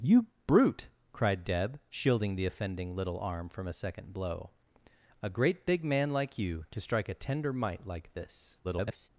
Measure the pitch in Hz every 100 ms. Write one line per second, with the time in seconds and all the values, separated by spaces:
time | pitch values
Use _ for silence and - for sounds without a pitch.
0 | 123 240 220 _ - 180 247 - - _
1 | _ - 107 95 87 87 104 143 _ -
2 | 139 120 101 95 92 - 101 90 90 90
3 | 92 85 101 85 87 - 92 - 95 -
4 | - 95 92 85 85 _ _ _ - _
5 | _ _ 104 92 139 180 - 180 160 139
6 | 143 139 139 - 92 80 78 - - 113
7 | - 95 - 143 147 131 110 87 - 85
8 | - - - - - - 92 87 107 -
9 | -